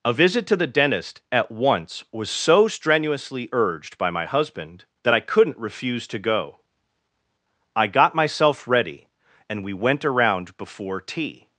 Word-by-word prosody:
A 120 - +1
visit 180 - +3
to 210 - +4
the 175 -4 -1
dentist 140 +2 +1
at - - +1
once 115 -8 -1
was 110 -2 -7
so 210 +7 +5
strenuously 150 - -1
urged - - -2
by 90 - -1
my 85 -1 -4
husband, 90 - -4 0.2
that 120 -1 +4
I 115 - +4
couldn't 220 - +3
refuse 115 +2 -6
to 115 - -7
go. 110 +1 -2 1.2
I - - +3
got - - +4
myself 150 -4 +2
ready, 120 - 0 0.4
and 105 -2 -6
we 100 +1 -8
went 125 +9 0
around 100 -8 +1
before 95 -2 -9
tea. 95 - -8
120 Hz, 155 wpm, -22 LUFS, 100-150 Hz, 1.2 s, so